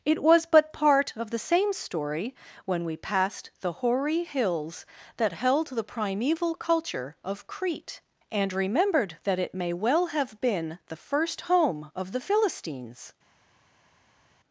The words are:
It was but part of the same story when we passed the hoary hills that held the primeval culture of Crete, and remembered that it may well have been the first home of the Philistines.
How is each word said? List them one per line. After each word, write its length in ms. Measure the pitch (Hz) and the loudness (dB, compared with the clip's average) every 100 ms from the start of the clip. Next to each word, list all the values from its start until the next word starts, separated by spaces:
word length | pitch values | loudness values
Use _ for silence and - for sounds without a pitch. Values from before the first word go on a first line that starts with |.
It 200 | - 285 | 2 2
was 240 | 277 330 330 | 6 6 8
but 260 | 311 311 | 6 6
part 420 | - 302 277 277 | 0 4 4 2
of 140 | - 220 | -6 -6
the 100 | 220 | -6
same 340 | - 349 415 | 0 2 2
story 600 | 392 - 165 147 151 226 - - - | -2 -4 -4 -2 -2 -6 -10 -20 -14
when 180 | - 175 | -4 -2
we 140 | 170 156 | -2 -6
passed 540 | - 202 190 - - _ | -2 0 0 -4 -18 _
the 100 | 180 | -6
hoary 520 | 165 240 247 294 320 | -2 0 0 0 -2
hills 600 | 339 285 208 170 151 - - - - - | -2 -2 0 0 -4 -10 -18 -20 -20 -2
that 160 | 220 | -2
held 340 | 170 254 285 311 | 0 0 2 0
the 160 | 240 | -6
primeval 720 | 214 - 202 196 254 320 339 | -6 -6 -4 -2 -2 0 -2
culture 600 | 320 - 330 320 135 131 - | -2 0 0 0 -6 -8 -8
of 220 | - 202 | -8 -8
Crete, 560 | - - 370 311 - - _ _ _ | -10 -6 -4 -4 -10 -18 _ _ _
and 200 | 208 196 | -2 0
remembered 680 | 185 190 240 415 330 190 165 | 0 0 2 2 2 0 -4
that 140 | - 185 | -2 0
it 140 | 180 | -2
may 200 | 185 175 | -2 -4
well 340 | 175 214 311 349 | 0 2 2 0
have 340 | 302 262 214 | -2 -4 -2
been 380 | 254 190 160 165 _ | 0 0 -4 -8 _
the 80 | |
first 460 | 160 - 285 320 - | -14 -4 -2 -2 -4
home 500 | - 359 294 151 151 | 2 4 4 0 -8
of 180 | - 185 | -8 -6
the 80 | 240 | -6
Philistines. 920 | 254 415 427 - 170 135 120 120 - _ _ _ _ _ _ _ _ _ _ _ _ _ _ | 0 2 2 -2 -8 -8 -10 -14 -20 _ _ _ _ _ _ _ _ _ _ _ _ _ _